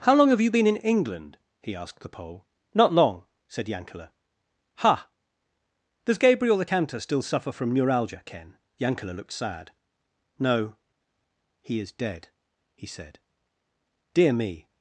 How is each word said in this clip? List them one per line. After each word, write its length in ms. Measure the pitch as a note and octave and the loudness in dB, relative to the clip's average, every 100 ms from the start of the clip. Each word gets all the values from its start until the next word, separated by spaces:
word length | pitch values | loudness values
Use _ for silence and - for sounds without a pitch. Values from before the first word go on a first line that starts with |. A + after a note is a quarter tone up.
How 140 | - | 6
long 140 | C#4+ C#4+ | 6 6
have 120 | A#3 | 4
you 80 | A3+ | 4
been 160 | A#3 | 4
in 120 | G#3+ G#3+ | 4 2
England?" 600 | A3 A3+ B2 F2 D2 - _ _ | 0 0 0 -6 -12 -20 _ _
he 140 | - | -10
asked 240 | F#2 F2 - | -10 -12 -14
the 100 | - | -16
Pole." 360 | - E2+ F2+ _ _ _ | -14 -14 -16 _ _ _
Not 180 | G#3 A3+ | 2 4
long," 340 | E3+ C#3 F2+ _ _ _ | 6 4 0 _ _ _
said 200 | - G#2+ | -10 -6
Yankele." 420 | F#2+ E2+ F2 D#2+ _ _ _ _ _ _ - | -8 -10 -16 -18 _ _ _ _ _ _ 0
Ha! 300 | A3+ - - _ _ _ _ _ _ _ _ _ | 0 0 -6 _ _ _ _ _ _ _ _ _
Does 120 | - A3 | -4 4
Gabriel 400 | B3+ B3+ A#3+ G3+ | 4 4 2 0
the 80 | |
cantor 380 | F3+ F#3 D3+ A#2 | 0 -2 -2 -6
still 200 | - C#3 | -4 -4
suffer 300 | - C#3+ - | -2 -4 -4
from 220 | - A#2+ | -6 -2
neuralgia?" 480 | C3 C3 B2+ G#2+ F#2 | 0 2 0 -2 -10
ken 320 | - E2+ E2 _ _ _ | -16 -18 -18 _ _ _
Yankele" 360 | B2+ B2+ G2 | -4 -4 -6
looked 200 | F2+ - | -10 -12
sad. 380 | - A2+ E2 - _ _ _ _ _ _ _ | -8 -8 -8 -16 _ _ _ _ _ _ _
"No 380 | C3 A#2 G#2+ _ _ _ _ _ _ _ _ _ | -2 0 -2 _ _ _ _ _ _ _ _ _
he 180 | - A2+ | -8 -8
is 100 | G2 | -8
dead," 380 | - A#2 E2+ - _ _ _ _ | -8 -8 -8 -16 _ _ _ _
he 100 | _ | _
said." 340 | G2+ - D#2 - _ _ _ _ _ _ _ _ _ | -18 -16 -18 -20 _ _ _ _ _ _ _ _ _
Dear 200 | E3+ E3 | 2 4
me 340 | A#2+ G#2+ D#2+ _ _ | 2 -2 -8 _ _